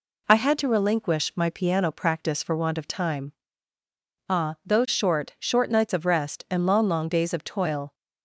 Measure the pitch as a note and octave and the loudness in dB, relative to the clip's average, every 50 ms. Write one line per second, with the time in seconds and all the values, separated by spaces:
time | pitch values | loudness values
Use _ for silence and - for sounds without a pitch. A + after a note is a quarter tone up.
0 | _ _ _ _ _ - G#3+ A3 A3+ C#4 D4+ D4 - C4 A3+ G#3 G3 G3+ A3 A3+ | _ _ _ _ _ -6 -6 -4 -2 -4 -4 -2 -4 -4 -2 -2 -2 -2 -2 -4
1 | _ - D#3+ D#3 - - _ F3 E3+ E3+ - - F3+ F3 F3+ G3 F#3+ D#3+ - - | _ -4 -4 -4 -4 -8 _ -4 -4 -4 -4 -4 -4 -2 -2 0 -2 -4 -6 -2
2 | - E3+ D#3+ - _ E3 D3+ - - - E3 D#3 E3 D#3+ D#3 E3 D#3 - - - | -4 -4 -4 -2 _ -4 -4 -4 -4 -4 -2 -2 -2 -2 -4 -4 -8 -8 -6 -4
3 | F3+ E3 D3+ C#3 C3+ C#3+ _ _ _ _ _ _ _ _ _ _ _ _ _ _ | -4 -4 -4 -4 -8 -10 _ _ _ _ _ _ _ _ _ _ _ _ _ _
4 | _ _ _ _ _ - F#3+ F3 D#3+ D#3 D#3+ _ _ F#3 G#3 A3+ B3+ - - - | _ _ _ _ _ -2 -2 0 0 -2 -4 _ _ 2 4 4 4 2 0 0
5 | G#3+ F#3 E3 D3+ C#3+ - _ _ - - - A#3+ B3 - A3 A3 A3 - - E3 | 2 2 2 2 0 -4 _ _ -4 0 2 2 2 4 4 2 4 2 0 0
6 | D#3+ F3+ F3 D#3+ D3 D3 - - - _ F3+ F3+ F3 F3+ G3 A3 A3 G3 E3+ D#3+ | 2 2 2 2 2 -2 -6 -10 -6 _ 0 2 4 4 4 4 4 4 2 0
7 | D#3 D#3+ E3+ E3 E3 E3+ - D#3 - - - G#3 F#3 D#3 D3+ C#3+ C#3+ C#3+ _ _ | 0 2 2 2 2 2 -2 -4 -6 -6 -4 -2 0 0 0 -2 -4 -8 _ _
8 | _ _ _ _ | _ _ _ _